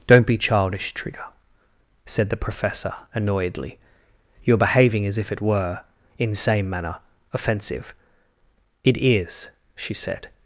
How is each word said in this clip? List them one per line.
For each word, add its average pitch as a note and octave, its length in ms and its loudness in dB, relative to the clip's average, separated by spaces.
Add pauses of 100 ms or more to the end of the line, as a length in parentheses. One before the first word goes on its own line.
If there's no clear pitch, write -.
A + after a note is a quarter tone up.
"Don't B2 200 8
be A#2 100 2
childish, G2 560 0
Trigger," - 320 -12 (800)
said G#2 240 0
the A2 80 -2
professor - 560 -4 (200)
annoyedly. F#2+ 640 -2 (640)
"You're A#2 140 4
behaving A2 480 4
as G2+ 120 -2
if G#2+ 140 -6
it G2+ 100 -6
were, G2 400 -2 (360)
in A2 180 -2
same G2+ 340 0
manner, E2+ 280 -6 (360)
offensive." - 600 -4 (920)
"It C3 140 4
is," A2+ 540 0 (240)
she - 180 -8
said. - 360 -4 (160)